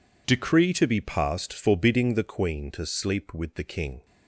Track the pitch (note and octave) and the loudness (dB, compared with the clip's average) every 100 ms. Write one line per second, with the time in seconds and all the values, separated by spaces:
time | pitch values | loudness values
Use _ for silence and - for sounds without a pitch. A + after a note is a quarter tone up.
0 | _ _ - B2+ - E3 F3+ F3+ C3+ A2 | _ _ 0 0 4 4 4 2 2 2
1 | - - D2 E2+ - - - G2 A#2+ A#2+ | -2 -2 -2 -2 -8 -2 2 4 4 4
2 | B2 A2 G#2 - F2+ D2+ C#2+ - D#2 - | 2 0 -4 -2 -2 -2 -8 -8 -8 -4
3 | G2 G2 - E2 D#2+ - E2 - D2 C2 | -2 -4 -4 -8 -8 -8 -8 -6 -6 -8
4 | _ _ | _ _